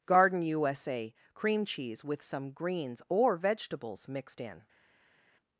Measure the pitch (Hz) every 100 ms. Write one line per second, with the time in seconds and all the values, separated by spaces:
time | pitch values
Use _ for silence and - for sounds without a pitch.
0 | - 185 190 180 165 156 147 147 - 123
1 | 110 _ _ - 214 214 202 - 123 110
2 | 147 147 - 143 135 135 175 180 135 120
3 | - 185 254 175 196 220 - 151 117 98
4 | - 135 - - 117 85 107 _ _ _
5 | _ _ _ _ _